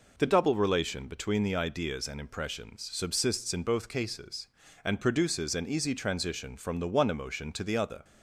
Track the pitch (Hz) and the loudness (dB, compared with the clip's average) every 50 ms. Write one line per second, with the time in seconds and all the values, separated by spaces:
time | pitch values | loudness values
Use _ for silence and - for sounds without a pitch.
0 | _ - - - 143 139 196 185 165 151 123 104 101 95 92 87 82 - - 69 | _ -20 0 0 4 6 6 6 6 6 4 4 4 6 6 4 2 0 -4 -8
1 | 67 65 - - - 104 104 104 104 98 92 87 85 85 76 87 85 76 67 65 | -8 -8 -10 -6 -2 0 2 2 2 2 2 2 0 0 -2 -2 -2 -2 -2 -4
2 | 64 73 71 73 73 - - 82 78 71 - - 58 55 - - - - - - | -6 -6 -6 -8 -10 -8 -6 -6 -6 -4 -6 -8 -10 -14 -14 -14 -12 -8 -6 -4
3 | 95 87 - - - 123 107 - - - - 87 82 117 117 113 - - - 131 | -4 -2 -2 0 2 2 0 0 -4 -4 -4 -2 0 0 0 0 -2 -4 -4 -4
4 | 117 104 - - - - - - - _ _ _ - - - - _ 95 101 101 | -4 -4 -6 -10 -10 -10 -10 -12 -12 _ _ _ -20 -20 -20 -6 _ -2 -2 2
5 | - 123 117 143 175 160 - - 80 73 - 87 85 92 139 156 147 147 127 - | 2 2 4 4 2 2 0 -2 -2 0 0 -2 -2 0 -2 -2 0 -2 -2 0
6 | - 107 92 85 - 87 80 - - 65 62 - - 90 85 87 87 87 98 143 | 0 -2 0 0 -2 -2 -4 -4 -8 -10 -12 -8 -6 -4 -2 0 -2 2 4 4
7 | 147 107 85 71 65 65 - - 73 78 - - 98 104 110 113 104 - - - | 4 4 2 -2 -4 -6 -8 -6 -6 -6 -6 -4 -2 0 0 0 0 -2 -4 -16
8 | - _ _ _ | -16 _ _ _